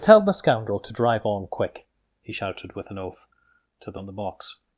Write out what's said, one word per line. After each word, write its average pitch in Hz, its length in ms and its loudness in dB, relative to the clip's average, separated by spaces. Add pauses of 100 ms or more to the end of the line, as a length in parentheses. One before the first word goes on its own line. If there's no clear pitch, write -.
"Tell 214 180 10
the 196 120 2
scoundrel 110 480 0
to - 120 -12
drive 113 360 0
on 101 180 -4
quick," - 400 -8 (380)
he - 100 -14
shouted 95 420 -10
with 98 140 -12
an 98 80 -12
oath, 92 300 -12 (540)
to 104 100 -14
the 95 80 -14
on 98 120 -14
the 98 60 -14
box. - 460 -10 (200)